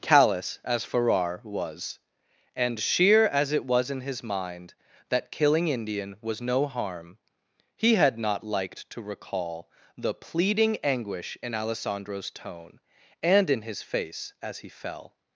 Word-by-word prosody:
Callous - - +5
as 120 -1 0
Farrar 90 -8 +1
was, 90 -6 -6 0.6
and 125 -2 0
sheer 210 - +7
as 145 -4 +1
it 150 - +1
was 125 0 +2
in 135 -2 -4
his 130 -2 -5
mind 90 -5 -5 0.4
that 125 0 0
killing 155 +3 +3
Indian 105 -7 -3
was 110 0 -4
no 125 +4 +1
harm, 95 -8 -6 0.6
he 230 +1 +6
had 140 - +5
not 105 -2 -1
liked 95 -3 -4
to 120 - -9
recall 90 -5 -6 0.3
the - - -1
pleading 210 +6 +2
anguish 115 -10 -2
in 120 -1 -6
Alessandro's 105 -3 -4
tone 85 -1 -13 0.4
and 190 +2 +6
in 135 -5 +3
his 110 -2 -7
face - - -5
as - - -7
he - - -14
fell. - - -10
115 Hz, 145 wpm, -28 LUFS, 100-140 Hz, 0.6 s, sheer